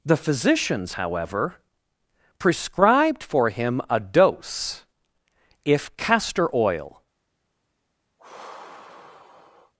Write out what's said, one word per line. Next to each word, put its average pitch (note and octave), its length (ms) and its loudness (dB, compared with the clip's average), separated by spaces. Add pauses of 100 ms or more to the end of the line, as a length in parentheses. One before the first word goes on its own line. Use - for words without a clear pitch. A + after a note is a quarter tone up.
The D#3 120 4
physicians, C#3+ 760 -2
however, F#2 600 -4 (840)
prescribed A#3+ 840 2
for B2 280 0
him A#2+ 400 -2
a A#2 100 0
dose - 880 0 (760)
if D3 340 0
castor - 580 0
oil. F2+ 460 -2 (2750)